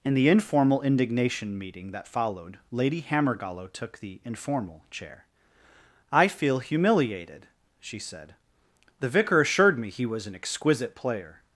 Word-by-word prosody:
In 135 0 0
the 135 +3 +5
informal 145 -8 +4
indignation 125 -6 -1
meeting 95 0 -13
that - - -12
followed, 100 -6 -5
Lady 135 +6 -2
Hammergallow 100 -11 -2
took 115 - -12
the 95 -4 -14
(informal) 115 - -7
chair. - - -14 0.9
"I 175 - +7
feel 145 -8 -1
humiliated," 130 - 0 0.3
she - - -12
said. - - -13 0.7
"The 130 - -3
Vicar 195 - +4
assured 190 +5 +5
me 110 -4 -7
he 125 +5 -4
was 110 -2 -7
an 105 - -12
exquisite 150 +10 -2
player. 95 - -7
125 Hz, 140 wpm, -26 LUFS, 100-145 Hz, 0.9 s, I